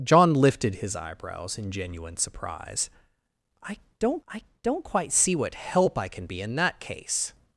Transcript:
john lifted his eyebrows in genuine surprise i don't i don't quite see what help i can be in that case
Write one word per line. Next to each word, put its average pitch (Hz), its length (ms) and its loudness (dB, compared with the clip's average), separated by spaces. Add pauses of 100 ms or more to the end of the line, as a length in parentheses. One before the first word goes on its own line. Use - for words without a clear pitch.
john 165 300 8
lifted 135 420 4
his 95 200 -6
eyebrows 85 640 -10
in 101 140 -6
genuine 87 460 -8
surprise - 720 -6 (720)
i 208 140 -10 (220)
don't 285 300 0
i 220 140 -12 (200)
don't 311 220 -2
quite - 280 -2
see - 220 4
what 123 200 -2
help - 440 2
i 98 100 -4
can 92 180 -10
be 90 140 -6
in 110 160 -6
that 170 240 -2
case - 520 -6 (240)